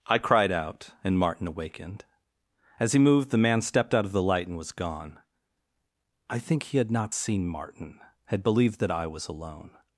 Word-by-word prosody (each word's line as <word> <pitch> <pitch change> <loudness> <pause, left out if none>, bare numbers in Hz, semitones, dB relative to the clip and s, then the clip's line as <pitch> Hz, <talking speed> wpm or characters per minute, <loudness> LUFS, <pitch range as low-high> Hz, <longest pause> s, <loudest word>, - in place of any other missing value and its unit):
"I - - +5
cried - - +4
out - - -5
and 95 -1 +1
Martin 90 -1 0
awakened. 80 +4 -11 0.7
As 115 -1 +1
he 140 - +6
moved, 140 -1 +6
the 120 - +1
man 115 0 +4
stepped 115 +2 0
out 110 - +4
of 95 - -9
the 100 -2 0
light 90 -2 +1
and 90 -1 -8
was 80 0 -10
gone. 80 -3 -9 1.1
I 120 - -3
think 145 +5 -1
he 140 - -3
had 120 -4 +1
not 115 -2 -2
seen 100 -5 -1
Martin; 85 -4 -11 0.3
had 100 -1 -4
believed 115 0 +2
that 100 -3 -1
I 80 0 -3
was 80 0 -9
alone. 80 0 -13
95 Hz, 190 wpm, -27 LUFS, 85-115 Hz, 1.1 s, he